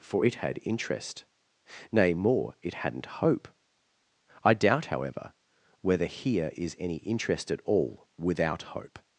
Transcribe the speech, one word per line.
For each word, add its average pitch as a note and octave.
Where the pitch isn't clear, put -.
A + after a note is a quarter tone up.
For -
it A#2+
had C2+
interest. -
Nay, F#2
more, F#2+
it F2
hadn't B1+
hope. -
I A2
doubt, A2
however, -
whether F2+
here E2+
is E2+
any F2
interest G2
at -
all E2+
without E2
hope. -